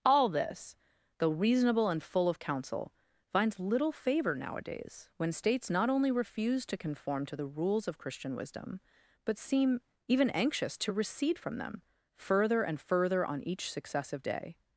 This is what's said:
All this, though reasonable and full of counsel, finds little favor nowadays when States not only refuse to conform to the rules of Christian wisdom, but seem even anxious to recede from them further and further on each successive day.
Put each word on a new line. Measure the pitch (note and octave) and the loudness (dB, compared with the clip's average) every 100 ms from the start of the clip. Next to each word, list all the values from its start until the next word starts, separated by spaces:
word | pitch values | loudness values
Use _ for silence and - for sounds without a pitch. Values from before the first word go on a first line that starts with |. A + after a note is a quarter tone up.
All | B3+ C#4+ A#3+ | 6 6 4
this, | D3+ - - - - _ _ _ _ | 2 -2 -6 -14 -20 _ _ _ _
though | D#3+ | 2
reasonable | D#3 G#3+ B3+ B3 A3+ G#3+ | 4 4 6 4 4 2
and | D#3+ | 0
full | - F#3 F3+ | 0 2 2
of | E3 | 0
counsel, | - C#3 - - - _ _ _ _ | -2 -4 -2 -6 -6 _ _ _ _
finds | F#3+ A3 G#3 | 2 2 0
little | F#3 A#3+ D#4 | 0 0 0
favor | - B3 D4+ A3+ | -2 0 0 0
nowadays | C3+ - - - - - - - _ | -2 -4 -6 -6 -8 -10 -16 -20 _
when | E3 | -4
States | D#3+ G#3+ B3+ - | 0 0 0 0
not | F3+ A#3 | 0 2
only | C4+ C4+ | 2 2
refuse | A#3+ A#3+ - A3 B3+ | 0 -2 -2 -2 -2
to | - F#3+ | -4 -6
conform | D#3+ D3 - C#3 C#3 | -4 -6 -4 -4 -4
to | |
the | C#3+ | -6
rules | C#3+ D3 F3+ G#3+ G#3 | -6 -2 0 0 -2
of | D#3 | -6
Christian | - - C3+ | -10 -8 -6
wisdom, | - - - - F#3+ _ _ _ _ | -4 -6 -8 -10 -12 _ _ _ _
but | - G#3+ | -4 -4
seem | - C4+ C4 B3 _ _ - | 0 2 4 2 _ _ 0
even | B3+ C4+ | 2 4
anxious | - B3+ - A#2 - | 2 0 0 -4 -2
to | - | -2
recede | G3 G#3+ - C#4+ E4+ | -2 -4 -2 -2 -2
from | - - | -4 -6
them | F2 - _ _ _ | -8 -10 _ _ _
further | _ - G3 G#3+ A#3 | _ 0 2 4 2
and | G3 D3+ | 0 -4
further | - F3+ F3+ F#3 | 0 2 2 2
on | F3 C#3+ | 0 -4
each | - F#3 - | -4 -6 -6
successive | - - C#3+ C#3+ C#3+ | -8 -4 -6 -4 -6
day. | - - - - _ | -4 -6 -8 -16 _